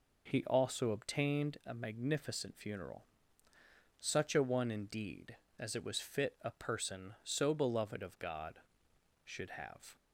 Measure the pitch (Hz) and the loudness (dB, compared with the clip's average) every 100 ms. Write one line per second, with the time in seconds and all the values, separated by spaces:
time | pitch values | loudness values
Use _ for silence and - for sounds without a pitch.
0 | _ _ - 131 - 127 127 - 120 104 | _ _ 0 0 4 4 4 2 0 0
1 | - - 143 143 147 143 - 117 113 110 | -2 0 2 2 0 -4 -10 -6 -6 -2
2 | 127 151 - - 98 - 104 101 71 50 | 0 0 -2 -6 -6 -8 -6 -6 -6 -10
3 | - _ _ _ _ - - - _ _ | -16 _ _ _ _ -20 -20 -20 _ _
4 | - 151 151 156 131 127 120 107 101 110 | 2 2 6 4 6 4 2 0 -2 -4
5 | 104 52 50 - _ - 110 117 107 - | -4 -6 -12 -18 _ -10 -4 -4 -2 -4
6 | - - 139 - 117 - - 113 - 95 | -2 0 0 0 -8 -6 -4 -2 -2 -6
7 | 95 101 - - 143 156 131 117 104 - | -10 -12 -6 2 2 4 4 4 0 -2
8 | 92 - 87 78 80 - - _ _ _ | -8 -4 -4 -4 -6 -10 -20 _ _ _
9 | _ _ - - 92 - 62 50 - - | _ _ -12 -8 -8 -8 -10 -12 -18 -20
10 | _ | _